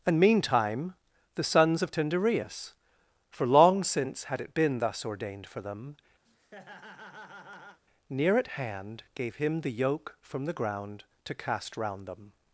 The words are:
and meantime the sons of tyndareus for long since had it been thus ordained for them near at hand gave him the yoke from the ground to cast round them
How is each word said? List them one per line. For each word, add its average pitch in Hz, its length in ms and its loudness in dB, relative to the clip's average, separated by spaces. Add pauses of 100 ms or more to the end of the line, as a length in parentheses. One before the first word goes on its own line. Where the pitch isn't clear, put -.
and 165 140 4
meantime 156 760 4 (400)
the 165 80 -4
sons 165 400 4
of 175 100 -6
tyndareus 175 800 -2 (560)
for - 160 -2
long 170 380 8
since - 420 -4
had 131 140 -6
it - 140 -12
been 143 260 0
thus 113 260 -2
ordained 101 400 -8
for - 160 -12
them 107 340 -10 (2250)
near 156 280 2
at 254 100 0
hand 107 560 -10 (120)
gave 120 200 -6
him 156 260 -2
the 139 100 -4
yoke 131 500 -2
from 135 240 -8
the 165 80 -6
ground 104 500 -6 (220)
to 147 80 -10
cast - 440 -6
round 98 300 -6
them 101 260 -16 (200)